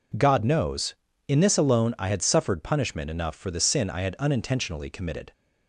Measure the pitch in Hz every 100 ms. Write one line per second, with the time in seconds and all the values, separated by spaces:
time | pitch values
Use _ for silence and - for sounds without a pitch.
0 | _ 107 139 135 110 160 80 69 - -
1 | _ _ - 139 196 196 143 117 113 -
2 | 95 101 - 160 - 87 - 151 120 -
3 | 73 82 80 - 98 82 - 156 98 85
4 | 95 - 147 131 - 131 - 76 69 -
5 | 87 - - _ _ _